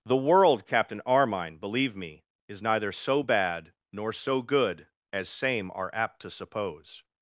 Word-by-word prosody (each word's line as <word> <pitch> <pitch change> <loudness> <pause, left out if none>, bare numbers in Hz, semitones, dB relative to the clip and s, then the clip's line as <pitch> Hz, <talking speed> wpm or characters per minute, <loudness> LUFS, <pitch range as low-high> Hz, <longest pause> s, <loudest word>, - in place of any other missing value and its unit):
The 130 - +3
world, 155 - +6
Captain 105 - 0
Armine, 100 -11 +2
believe 115 +7 -1
me, 85 -5 -12 0.2
is 105 0 -14
neither 110 -2 0
so 135 +8 0
bad 85 - 0 0.2
nor 105 +3 -5
so 130 +3 -2
good 140 +3 0 0.3
as 95 -2 -4
same 115 -8 0
are 95 -1 -5
apt - - -3
to - - -13
suppose. - - -9
110 Hz, 160 wpm, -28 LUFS, 95-130 Hz, 0.3 s, world